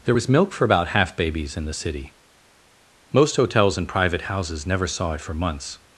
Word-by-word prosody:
There 120 - +3
was 120 +1 0
milk 175 +10 +4
for - - 0
about 85 -7 +3
half - - +1
babies 80 -3 -3
in 80 - -6
the 80 - -7
city; 75 -3 -7 1.0
most 150 +4 +5
hotels 100 -4 +3
and 90 -1 -4
private 90 -2 0
houses 85 -6 -5
never 95 0 -1
saw 85 -2 -3
it 75 - -7
for 80 - -10
months. 80 -4 -5
90 Hz, 200 wpm, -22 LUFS, 80-105 Hz, 1.0 s, most